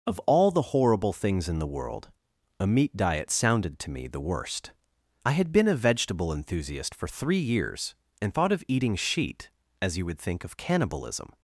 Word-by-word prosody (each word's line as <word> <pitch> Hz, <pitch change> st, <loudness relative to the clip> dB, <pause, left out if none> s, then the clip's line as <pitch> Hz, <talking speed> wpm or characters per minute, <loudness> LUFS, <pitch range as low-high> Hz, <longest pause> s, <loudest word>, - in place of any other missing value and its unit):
Of -, -, -2 dB
all 195 Hz, +3 st, +7 dB
the 170 Hz, -, +3 dB
horrible 110 Hz, -7 st, +4 dB
things 95 Hz, -1 st, -1 dB
in 85 Hz, -2 st, -2 dB
the 80 Hz, -, -3 dB
world, 70 Hz, -1 st, -8 dB, 0.5 s
a 95 Hz, -, 0 dB
meat 125 Hz, +3 st, +3 dB
diet 85 Hz, -6 st, 0 dB
sounded 110 Hz, -, +3 dB
to -, -, -7 dB
me 65 Hz, -2 st, -8 dB
the 65 Hz, +3 st, -9 dB
worst; 85 Hz, +5 st, -5 dB, 0.5 s
I 120 Hz, -, +3 dB
had 170 Hz, +2 st, +1 dB
been 215 Hz, +3 st, +6 dB
a 205 Hz, -, +5 dB
vegetable 110 Hz, -, +1 dB
enthusiast 75 Hz, -2 st, -5 dB
for -, -, -6 dB
three 175 Hz, +8 st, 0 dB
years, 120 Hz, -, -1 dB, 0.3 s
and 105 Hz, -1 st, -2 dB
thought 180 Hz, +6 st, +3 dB
of 200 Hz, -, 0 dB
eating 130 Hz, -5 st, +1 dB
sheet 85 Hz, -, -1 dB, 0.3 s
as 90 Hz, -2 st, -1 dB
you 95 Hz, -, -3 dB
would 85 Hz, -3 st, -6 dB
think 90 Hz, +3 st, -5 dB
of -, -, -12 dB
cannibalism. 140 Hz, -, -2 dB
100 Hz, 185 wpm, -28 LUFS, 85-135 Hz, 0.5 s, all